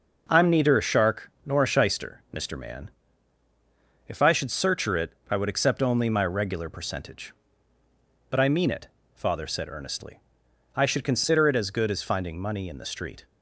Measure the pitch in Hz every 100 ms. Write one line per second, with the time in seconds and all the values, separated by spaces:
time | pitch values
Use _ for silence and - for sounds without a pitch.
0 | _ _ - 160 175 165 147 123 - 123
1 | 110 - - _ 147 139 131 143 107 -
2 | - - _ 78 - 69 57 62 80 _
3 | _ _ _ _ _ _ _ _ _ _
4 | - - 151 160 135 - 190 180 - 87
5 | 82 _ _ 101 101 - 135 123 131 120
6 | 117 107 92 95 104 87 80 87 - 76
7 | - - - _ _ _ _ _ _ _
8 | _ _ _ 131 135 156 165 82 - _
9 | _ _ 101 80 78 - 80 76 67 -
10 | - - _ _ _ _ _ - 135 143
11 | - 123 - 160 151 127 98 107 110 98
12 | - 98 87 82 101 101 92 71 58 -
13 | 82 50 _ _